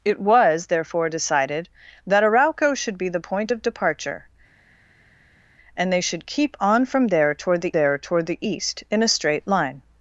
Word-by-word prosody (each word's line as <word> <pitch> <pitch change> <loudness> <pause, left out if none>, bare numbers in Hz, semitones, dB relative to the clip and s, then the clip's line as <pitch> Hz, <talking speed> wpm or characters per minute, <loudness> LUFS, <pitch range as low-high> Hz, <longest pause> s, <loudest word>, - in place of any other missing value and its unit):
It 210 0 0
was, 200 -6 +4
therefore, 165 -1 -1
decided 155 0 -1 0.4
that 200 +2 +4
Arauco 285 +6 +4
should 230 -6 -5
be 185 0 -4
the 180 0 -3
point 195 +6 -4
of 245 -2 -2
departure, 235 0 -4 1.5
and 180 +1 -1
they 180 - +3
should 175 -2 -3
keep 295 +1 -2
on 220 +6 +3
from 265 -2 +1
there 150 -6 +2
toward 175 +3 -1
the 180 -1 -5
there 145 -4 +2
toward 170 +3 -2
the 170 -1 -6
east 195 -6 -4
in 210 +2 +1
a 230 - +2
straight 150 -6 +1
line. 150 -9 -1
180 Hz, 175 wpm, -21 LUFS, 165-220 Hz, 1.5 s, was